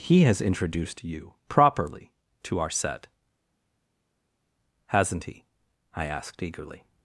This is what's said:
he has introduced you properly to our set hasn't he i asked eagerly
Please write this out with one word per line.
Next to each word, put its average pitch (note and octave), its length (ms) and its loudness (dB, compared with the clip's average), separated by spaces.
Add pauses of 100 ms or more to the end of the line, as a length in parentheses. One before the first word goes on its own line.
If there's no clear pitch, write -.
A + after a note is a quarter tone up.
he F3 160 8
has A#2 180 4
introduced E2+ 640 -2
you D#2+ 320 -10 (120)
properly - 640 2 (320)
to - 140 -4
our D#2+ 140 -2
set - 340 -6 (1800)
hasn't F#2+ 380 0
he - 200 -16 (480)
i D#2+ 140 -6
asked D2 340 -10
eagerly D#2 440 -12 (200)